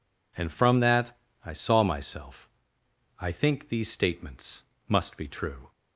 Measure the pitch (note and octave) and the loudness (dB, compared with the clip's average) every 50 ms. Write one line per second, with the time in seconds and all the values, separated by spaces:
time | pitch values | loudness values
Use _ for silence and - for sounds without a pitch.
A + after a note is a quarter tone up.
0 | _ _ _ _ _ _ _ - E2+ D#2+ - - B2 B2 B2 B2+ A#2+ A#2+ A#2+ A#2+ | _ _ _ _ _ _ _ -6 -6 -6 0 2 4 4 4 4 4 4 4 4
1 | A#2+ - _ _ _ _ _ _ _ F2 D2+ - - - A#2 A2+ G#2+ F#2 D#2 C#2+ | 2 -2 _ _ _ _ _ _ _ -12 -10 -8 0 4 4 4 4 4 0 -2
2 | C#2 - - D#2 C#2 C2 - - - _ _ _ _ _ _ _ _ _ _ _ | -6 -8 -10 -10 -14 -16 -20 -20 -20 _ _ _ _ _ _ _ _ _ _ _
3 | _ _ _ _ F#2+ F2 F2 - - D3+ C#3+ C3+ - _ A#2+ A2+ G#2+ - - - | _ _ _ _ -6 -6 -2 0 0 0 0 -2 -6 _ -4 -4 -4 -6 -2 0
4 | G2+ F2+ E2 - - D2 C2 - - - - - _ _ _ _ _ _ G2+ G2 | 0 0 0 -4 -12 -14 -12 -12 -12 -12 -12 -14 _ _ _ _ _ _ 0 2
5 | - - - - E2 C#2+ - - - D#2 C2+ C2 - - _ _ _ _ _ | 2 0 -10 -10 -12 -12 -8 -8 -8 -8 -8 -12 -18 -20 _ _ _ _ _